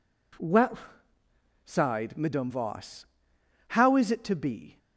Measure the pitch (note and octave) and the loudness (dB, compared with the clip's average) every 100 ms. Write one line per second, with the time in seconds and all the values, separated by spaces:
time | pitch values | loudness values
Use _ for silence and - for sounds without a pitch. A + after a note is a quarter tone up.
0 | _ _ _ - D#3+ G3+ A#3+ A3+ - - | _ _ _ -8 2 4 4 -2 -18 -20
1 | _ _ _ _ _ _ - - C#3+ A2 | _ _ _ _ _ _ -6 0 0 0
2 | A2 - D#3 C#3 B2 B2+ A2+ G2+ - - | -6 -4 -2 -2 -4 -4 -6 -6 -14 -18
3 | - _ _ _ _ _ _ A3+ B3+ C4+ | -20 _ _ _ _ _ _ 4 6 6
4 | G#3 A3+ - F3+ C#3+ G2+ D2 _ _ | 2 -2 -2 -4 -2 -6 -14 _ _